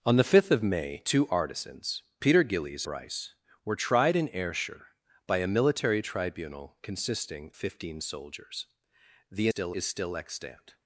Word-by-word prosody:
On 120 0 +5
the 130 - +8
fifth 195 +9 +7
of 115 - +4
May 80 -8 -2
two 140 +1 +4
artisans, 90 -1 -3 0.2
Peter 150 +6 +7
Gillies 70 - -3
Bryce, - - -7 0.3
were 105 0 -3
tried 125 +8 +5
in 165 -4 +2
Ayrshire 90 -2 -4 0.4
by - - +2
a 90 0 0
military 110 -1 +3
tribunal 85 -8 -6
consisting 75 +2 -5
fifteen 80 -2 -7
soldiers. 75 -1 -8 0.7
The 105 +3 +1
still 90 -5 -1
is - - -2
still 90 0 -4
extant. - - -10
95 Hz, 145 wpm, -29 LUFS, 85-125 Hz, 0.7 s, the